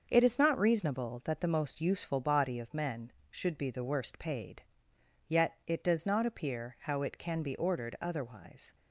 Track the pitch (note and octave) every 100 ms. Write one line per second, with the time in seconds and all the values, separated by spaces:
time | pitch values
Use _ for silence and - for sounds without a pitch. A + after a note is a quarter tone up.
0 | - A#3+ A#3+ - D4+ - G#3+ A3+ D#3+ C3
1 | A#2+ A#2+ - D#3 E3+ D#3+ D3 - E3 F#3+
2 | - C3+ C#3 D3 C3 A#2+ A#2 D3+ D3 A#2
3 | A#2 - - - F3+ D3+ C3+ B2 B2 C#3+
4 | - - E3 C3 F#2 - - _ _ _
5 | _ _ _ D#3+ E3 - - E3 F3+ E3
6 | G3 G#3 A#3 - D3 A#2+ A#2+ - - C#3+
7 | C#3+ - - E3 C#3+ B2 F3+ E3 A#2 -
8 | F3 D#3+ A#2 A2+ E2+ - - _ _